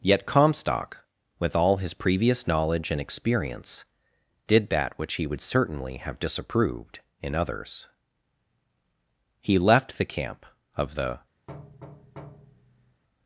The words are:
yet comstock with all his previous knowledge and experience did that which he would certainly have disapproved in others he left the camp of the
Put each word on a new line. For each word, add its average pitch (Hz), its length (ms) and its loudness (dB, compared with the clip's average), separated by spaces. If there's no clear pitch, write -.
yet 98 240 4
comstock - 760 0
with 85 180 -2
all 92 220 4
his 95 160 -4
previous 110 540 0
knowledge 80 420 0
and 76 100 -2
experience 71 840 -4
did 107 220 6
that 73 280 0
which - 180 -4
he 80 120 -2
would 71 140 -4
certainly 69 560 -2
have 62 220 -8
disapproved 78 800 -2
in 71 140 -4
others 64 520 -4
he 95 180 4
left 110 400 4
the 87 60 2
camp - 420 -8
of 73 200 -2
the 64 260 -4